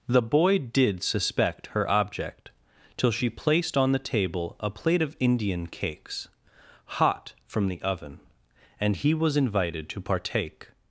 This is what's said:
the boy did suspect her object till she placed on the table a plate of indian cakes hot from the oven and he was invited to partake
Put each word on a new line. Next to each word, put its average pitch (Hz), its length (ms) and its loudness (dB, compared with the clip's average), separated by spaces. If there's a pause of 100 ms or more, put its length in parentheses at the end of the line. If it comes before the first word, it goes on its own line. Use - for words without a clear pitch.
the 123 140 4
boy 160 360 4
did 120 460 2
suspect - 640 -2
her - 220 -2
object 101 600 -2 (460)
till 123 140 2
she 120 180 -2
placed 156 480 0
on 135 140 4
the 135 80 2
table 92 600 -2
a 107 100 -2
plate 165 320 0
of 156 180 -4
indian 104 480 0
cakes - 600 -8 (580)
hot - 480 -2 (140)
from 101 200 0
the 92 140 -4
oven 87 380 -4 (600)
and 104 160 2
he 143 180 2
was 156 240 0
invited 92 520 0
to - 120 -8
partake - 720 -4 (180)